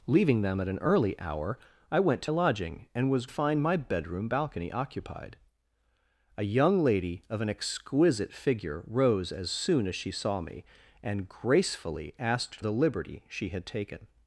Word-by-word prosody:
Leaving 140 - +5
them 95 -1 0
at 95 - -2
an 95 0 -3
early - - +3
hour, 75 0 -5 0.3
I - - +4
went - - +3
to 150 - -2
lodging 140 - 0
and 130 +3 +1
was 130 -3 +1
find 150 +1 +1
my 170 +4 +3
bedroom 95 - -4
balcony 125 - -2
occupied. - - -7 1.0
A 105 - -2
young 150 - +5
lady 90 -8 +1
of 110 0 -4
an 110 - -1
exquisite 135 +2 +1
figure 110 - -2
rose 110 -7 +3
as 90 -2 -5
soon 135 - +2
as 90 - -3
she 95 +1 -4
saw 100 -1 -2
me, 80 - -11 0.4
and 100 -2 -4
gracefully - - 0
asked 115 -1 -2
the 105 -1 -2
liberty 155 +8 0
she - - -5
had 90 - -7
taken. 100 0 -8
110 Hz, 165 wpm, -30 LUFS, 95-140 Hz, 1.0 s, Leaving